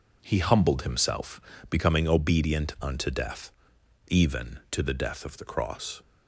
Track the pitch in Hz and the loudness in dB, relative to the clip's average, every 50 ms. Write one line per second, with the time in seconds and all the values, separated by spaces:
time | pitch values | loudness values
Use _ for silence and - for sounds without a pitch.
0 | _ _ _ _ _ - 110 95 85 - 120 107 87 85 71 65 - - 62 - | _ _ _ _ _ 0 2 2 4 6 6 6 6 4 2 2 -2 -4 -2 0
1 | - - 52 - - - - - _ - - - - - - 80 - 85 80 80 | 0 -2 -2 -6 -8 -12 -14 -18 _ -20 -20 -20 -8 -4 -2 2 2 4 2 4
2 | 82 80 82 80 76 76 85 82 78 78 78 76 73 71 - - - 71 67 - | 4 4 4 2 4 2 2 2 2 0 0 -2 -2 -4 -6 -8 -8 -6 -6 -4
3 | - - 65 - - - - - - - _ _ _ _ _ _ _ _ _ _ | -4 -4 -2 -4 -4 -6 -8 -12 -14 -18 _ _ _ _ _ _ _ _ _ _
4 | _ - 90 90 85 73 65 58 60 58 - - _ _ - - 76 65 65 64 | _ 2 4 6 6 4 2 -4 -8 -10 -14 -16 _ _ -4 -2 -2 -2 -2 -2
5 | 67 - - - - - - - - - - - 58 - - - - - - - | -4 -4 -4 -8 -12 -12 -12 -12 -14 -6 -6 -4 -4 -4 -8 -10 -10 -10 -12 -12
6 | _ _ _ _ _ | _ _ _ _ _